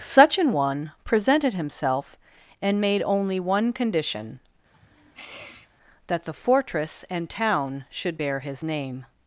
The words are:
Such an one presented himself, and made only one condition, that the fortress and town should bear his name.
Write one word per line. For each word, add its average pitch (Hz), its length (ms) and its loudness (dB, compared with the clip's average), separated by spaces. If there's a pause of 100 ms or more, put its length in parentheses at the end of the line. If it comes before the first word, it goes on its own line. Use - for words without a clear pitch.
Such 311 360 6
an 285 160 4
one 143 400 0 (100)
presented 254 520 2
himself, 143 600 -2 (460)
and 202 180 2
made 202 220 2
only 196 360 0
one 196 360 0
condition, 151 680 -2 (1700)
that 170 180 -4
the 160 80 -8
fortress 247 800 0
and 170 180 -4
town 143 640 -2
should 165 280 -6
bear 143 260 -2
his 139 220 -8
name. 139 440 -6 (200)